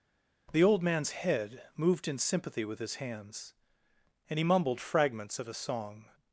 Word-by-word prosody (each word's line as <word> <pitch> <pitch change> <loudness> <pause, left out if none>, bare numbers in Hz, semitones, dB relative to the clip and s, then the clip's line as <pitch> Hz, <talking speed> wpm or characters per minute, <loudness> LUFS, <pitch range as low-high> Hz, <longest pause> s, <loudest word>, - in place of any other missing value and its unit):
The 160 +2 +6
old 205 0 +7
man's 165 -4 +1
head 130 - -2 0.2
moved 170 +3 +2
in 150 -4 -3
sympathy 165 - -1
with 110 0 -8
his 115 - -5
hands, 110 -5 -9 0.8
and 155 - -1
he - - +2
mumbled 170 -8 +3
fragments 110 -8 +1
of 130 - -7
a 115 - -9
song. 110 -2 -6
130 Hz, 160 wpm, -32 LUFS, 110-170 Hz, 0.8 s, old